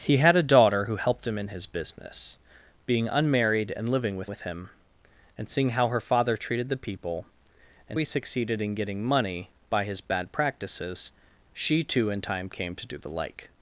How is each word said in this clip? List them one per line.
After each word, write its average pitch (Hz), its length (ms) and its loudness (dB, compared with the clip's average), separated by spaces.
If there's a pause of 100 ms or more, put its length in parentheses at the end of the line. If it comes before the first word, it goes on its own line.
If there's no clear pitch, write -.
He 143 140 4
had 165 180 6
a 175 80 4
daughter 110 420 8
who 110 100 -2
helped - 320 -2
him 107 100 -2
in 104 120 -6
his 90 180 -10
business, - 680 -8 (520)
being 117 200 2
unmarried 113 720 2
and 113 100 -4
living 117 300 0
with 95 140 -8
with 101 120 -10
him, 87 300 -8 (680)
and 117 100 -6
seeing 135 220 0
how 120 160 2
her 117 140 0
father 120 360 2
treated 120 320 -4
the 139 80 -2
people, 90 500 -6 (640)
and - 80 -6
he 160 80 0
succeeded 117 560 -2
in 104 140 -2
getting 101 280 -4
money 110 460 0 (220)
by 104 140 0
his 98 180 -6
bad 90 280 -4
practices, 98 840 -4 (420)
she, 160 300 0
too, 113 260 2
in 101 100 -2
time 92 300 -4
came 90 240 -6
to - 120 -12
do 73 120 -10
the - 100 -12
like. 78 420 -6 (120)